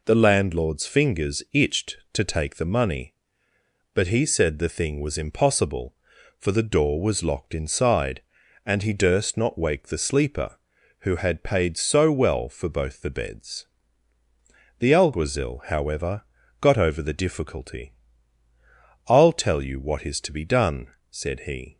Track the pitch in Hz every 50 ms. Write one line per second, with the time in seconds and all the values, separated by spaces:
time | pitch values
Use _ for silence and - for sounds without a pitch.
0 | _ - 113 113 113 104 101 98 98 95 82 85 80 78 78 - - - - 143
1 | 151 143 101 80 76 73 71 - - _ - 143 131 - - - - - - -
2 | _ _ - - 101 - - 82 73 69 - - 80 85 101 123 120 98 73 65
3 | 62 - _ _ _ _ _ _ _ _ _ _ _ _ _ _ _ _ _ 104
4 | 95 87 110 123 151 143 - - 101 82 78 73 85 80 - - 85 78 76 73
5 | 73 76 - 82 78 76 - - - - - - 98 71 69 64 62 64 _ _
6 | _ _ _ - - - _ _ - 104 95 113 110 107 101 82 73 73 73 80
7 | 92 110 101 - 87 78 71 67 _ _ - 80 78 - - - 127 123 110 87
8 | 69 67 65 - _ _ _ _ _ _ _ _ _ - 101 101 98 110 101 98
9 | 101 90 90 98 110 - - 110 113 120 - - 82 78 76 71 _ - - -
10 | - - - 139 151 139 _ - 64 - - _ _ _ _ _ _ _ _ _
11 | - 98 90 85 - 90 85 - _ - 104 92 90 90 80 - - - - 147
12 | 156 160 147 127 127 95 69 62 58 60 - - - 82 71 - 67 65 - -
13 | - - 65 64 57 50 53 57 - - - - - _ _ _ _ _ _ _
14 | _ _ _ _ _ _ _ _ _ _ _ _ _ _ _ _ 117 127 147 175
15 | 190 160 123 87 78 71 67 71 67 60 62 64 - - - 76 71 73 76 76
16 | 85 85 101 104 _ _ _ _ _ _ _ _ - 143 135 113 87 80 73 80
17 | 73 76 73 - 92 85 - - 78 - - 80 73 - - 62 62 - _ _
18 | _ _ _ _ _ _ _ _ _ _ _ _ _ _ _ _ _ _ _ _
19 | _ - 120 139 160 170 165 - - 104 82 73 69 67 67 67 67 73 76 69
20 | - 78 69 - - - - 76 78 82 123 127 113 85 73 65 57 - _ _
21 | _ _ - - - - 65 65 - - 69 64 65 65 -